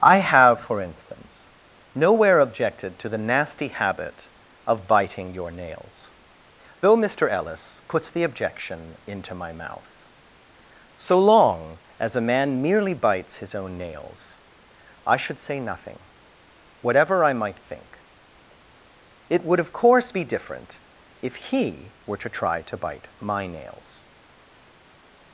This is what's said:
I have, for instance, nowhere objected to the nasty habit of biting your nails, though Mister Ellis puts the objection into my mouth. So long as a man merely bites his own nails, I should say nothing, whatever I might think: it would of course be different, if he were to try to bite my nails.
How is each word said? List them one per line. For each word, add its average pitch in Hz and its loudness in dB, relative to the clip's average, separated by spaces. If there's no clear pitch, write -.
I 175 8
have, 131 6
for 104 -4
instance, - -16
nowhere 190 6
objected 110 -2
to 117 -8
the 107 -4
nasty 131 -2
habit 95 -6
of 104 -2
biting 98 0
your 90 -10
nails, - -14
though 208 6
Mister 208 0
Ellis 82 -6
puts - -2
the 170 -4
objection 90 -6
into 98 -12
my 87 -10
mouth. - -16
So 185 2
long 107 4
as 113 -4
a 117 0
man 131 0
merely 190 0
bites 101 -2
his - -12
own 95 -8
nails, 82 -14
I 127 4
should 135 -8
say 139 -8
nothing, 101 -10
whatever 156 2
I 143 4
might 107 -4
think: - -18
it 170 0
would 175 2
of - -8
course 240 4
be 180 -4
different, - -8
if 123 -6
he 107 -4
were 104 -6
to - -10
try 85 -2
to - -10
bite 78 -8
my 101 -4
nails. - -14